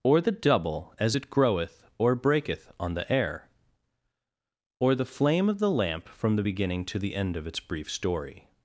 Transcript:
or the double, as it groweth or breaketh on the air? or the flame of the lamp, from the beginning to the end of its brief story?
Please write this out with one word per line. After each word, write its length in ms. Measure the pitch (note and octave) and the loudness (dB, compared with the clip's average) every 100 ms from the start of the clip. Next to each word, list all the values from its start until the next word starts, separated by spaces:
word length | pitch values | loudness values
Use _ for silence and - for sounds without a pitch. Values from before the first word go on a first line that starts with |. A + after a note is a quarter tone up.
or 180 | B2+ D#3 | 2 2
the 100 | E3+ | 2
double, 640 | G3 C#3+ A2+ E2 D#2 E2+ - | 0 2 2 0 -6 -8 -4
as 160 | A2+ | -2
it 160 | C3+ - | -2 -2
groweth 540 | - C3 F#2 E2+ - _ _ | 2 2 2 -4 -10 _ _
or 180 | A#2 | 0
breaketh 560 | B2+ C#3 D3 - D#2+ - - | 2 2 2 -2 -8 -10 -8
on 140 | F2+ | -4
the 180 | E2+ - | -4 0
air? 380 | C3+ F2+ D#2+ - _ _ _ _ _ _ _ _ _ _ _ _ _ | 0 0 -6 -16 _ _ _ _ _ _ _ _ _ _ _ _ _
or 160 | C3 | 2
the 100 | C3 | 2
flame 440 | B2+ - D3 E3+ G3+ | -2 0 2 4 2
of 100 | G3+ | 2
the 100 | G#3 | 0
lamp, 380 | D3 F2+ D#2+ - | 2 0 -2 -10
from 300 | - A2 G#2 | -2 0 2
the 60 | |
beginning 440 | G2+ F#2+ F#2 F2+ F2+ | 0 -2 -2 -2 -4
to 140 | G2+ | -4
the 160 | F#2+ E2 | -4 -2
end 200 | G2 E2 | -2 -2
of 120 | D#2+ | -6
its 120 | - | -10
brief 320 | - E2 D2+ | -8 -8 -8
story? 580 | - F#2+ E2+ C#2+ - _ _ | -6 -2 -4 -6 -14 _ _